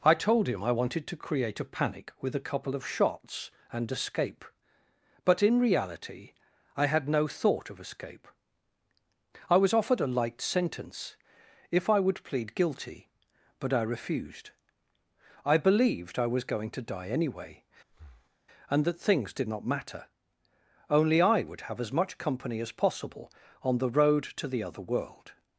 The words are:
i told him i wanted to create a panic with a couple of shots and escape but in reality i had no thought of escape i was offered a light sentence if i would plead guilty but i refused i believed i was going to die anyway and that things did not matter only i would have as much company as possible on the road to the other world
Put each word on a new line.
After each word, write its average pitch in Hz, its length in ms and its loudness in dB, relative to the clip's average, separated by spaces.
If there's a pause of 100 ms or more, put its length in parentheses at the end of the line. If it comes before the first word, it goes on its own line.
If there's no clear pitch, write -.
i 165 120 8
told 208 340 2
him 98 140 -2
i 113 80 2
wanted 123 360 0
to 156 100 -8
create 123 420 -4
a - 60 -4
panic - 540 -4
with 127 160 -4
a 139 100 -4
couple 135 280 -4
of 135 140 -6
shots - 640 -2 (200)
and 120 200 -2
escape - 520 -4 (840)
but 180 180 4
in 233 160 4
reality 101 760 -2 (420)
i 143 120 2
had 143 200 0
no 151 200 2
thought - 420 0
of 92 100 -14
escape - 480 -14 (1200)
i 175 100 8
was 196 180 6
offered 226 260 2
a 143 60 2
light 120 340 0
sentence - 760 -4 (520)
if 180 180 0
i 208 120 4
would 185 240 0
plead 120 320 -4
guilty 139 540 -4 (500)
but 131 140 -2
i 120 100 2
refused 117 680 -6 (960)
i 151 120 6
believed 190 600 2
i 120 100 0
was 123 180 -2
going 110 260 -4
to - 100 -8
die 92 280 -8
anyway 101 540 -2 (1040)
and 147 160 2
that 165 140 -2
things 143 340 2
did 113 160 -4
not 107 200 -6
matter 131 400 -6 (840)
only 156 320 4
i 190 220 4
would 85 200 -10
have 107 160 -6
as 113 140 -4
much 175 240 0
company 127 420 -4
as 113 140 -6
possible - 580 -4 (320)
on 127 140 2
the 123 140 0
road 147 340 4 (140)
to 143 100 -6
the 120 140 -2
other 90 180 -8
world 95 540 -6 (240)